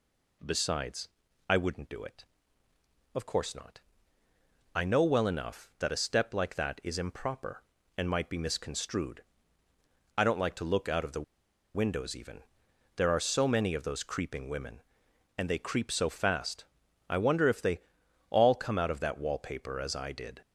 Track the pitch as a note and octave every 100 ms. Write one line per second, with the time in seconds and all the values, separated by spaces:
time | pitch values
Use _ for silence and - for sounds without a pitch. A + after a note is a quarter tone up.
0 | _ _ _ _ D2 E2 - D#2 C2 -
1 | - _ _ _ - F#2+ F2+ - D2+ A1
2 | - - - _ _ _ _ _ _ _
3 | _ B2+ - F2+ - - - - _ _
4 | _ _ _ _ _ _ _ E2 F2+ B2+
5 | E3 B2+ G#2+ E2 A#1+ - - _ E2 -
6 | - A2 - G2+ F2+ - C#2+ - F2 E2
7 | F2+ - C3 C3 - - _ _ _ -
8 | F2+ F2 E2+ F2 D#2+ - - D2+ - G#2
9 | C#2 - _ _ _ _ _ _ _ _
10 | _ - G#2+ F#2 F2+ - E2+ F#2+ - E2
11 | D#2 D2+ D2+ _ _ _ _ G2 A2 D2+
12 | B1+ B1 A#1+ G1+ _ _ _ _ _ -
13 | F2 E2+ - - C3+ A2+ G2+ D#2 D2 C#2
14 | - - F2 D2 C2+ C#2+ B1+ A1+ _ _
15 | _ _ _ - F2+ E2+ - B2 A2 -
16 | E2+ - G2 F2 - - - _ _ _
17 | _ F#2 A#2 E3 D3 A2+ G2 E2+ _ _
18 | _ _ _ - A#2+ B2 - G2+ E2+ D#2
19 | D2+ C#2 D2 C#2 - C2+ C2 C2 C2+ C2+
20 | C#2 C2 A#1+ B1+ _